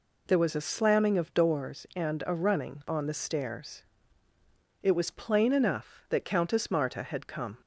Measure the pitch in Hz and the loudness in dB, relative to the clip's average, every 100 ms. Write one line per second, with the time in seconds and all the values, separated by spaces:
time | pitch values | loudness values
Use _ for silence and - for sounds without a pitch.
0 | _ _ - 180 165 151 - - 220 214 | _ _ 0 2 2 0 -6 0 4 4
1 | 214 196 160 - 170 151 131 143 - 180 | 4 2 2 2 4 2 -4 -10 -10 -4
2 | 160 156 - 170 190 180 127 139 - 160 | -2 -2 -2 0 2 0 -2 -10 -4 -4
3 | 143 151 - 151 127 113 - - _ _ | -2 -6 -4 -4 -2 -8 -12 -18 _ _
4 | _ _ _ _ _ _ _ _ 196 170 | _ _ _ _ _ _ _ _ 0 2
5 | 170 - - 208 233 277 226 117 - - | -2 -8 0 2 4 4 2 0 -6 -20
6 | _ 151 - 190 170 226 - 170 127 104 | _ -2 0 -2 0 -2 0 0 0 -4
7 | - 139 - - 117 110 | -6 -8 -8 -8 -8 -8